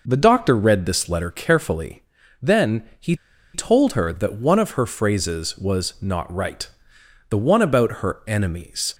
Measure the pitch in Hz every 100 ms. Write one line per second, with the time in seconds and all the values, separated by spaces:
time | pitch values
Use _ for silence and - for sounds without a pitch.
0 | - 131 220 247 - 117 107 101 90 90
1 | - 85 85 - - 165 - 82 78 -
2 | _ _ _ _ 131 220 131 113 - _
3 | - 170 _ _ _ - - 240 277 123
4 | 82 85 104 101 131 202 208 - 113 -
5 | 104 101 85 82 80 - 95 95 90 -
6 | 95 87 - 87 87 - - _ _ _
7 | - - _ 104 123 220 190 127 117 -
8 | 95 - - 104 95 85 80 - -